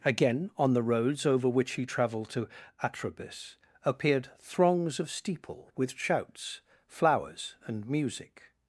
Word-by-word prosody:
Again, 135 - +3
on 135 -3 +5
the 120 - +4
roads 120 +5 +1
over 130 -3 +4
which 130 0 +2
he 130 - -2
travelled 115 -4 -1
to - - -3 0.3
Atribis, - - -6 0.3
appeared 135 -3 +2
throngs 175 -3 +3
of 160 -4 -3
steeple 190 -7 -7
with 130 -1 -1
shouts, - - -2 0.3
flowers, - - +1
and 110 -1 -7
music. 145 -3 -4
130 Hz, 130 wpm, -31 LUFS, 120-150 Hz, 0.3 s, on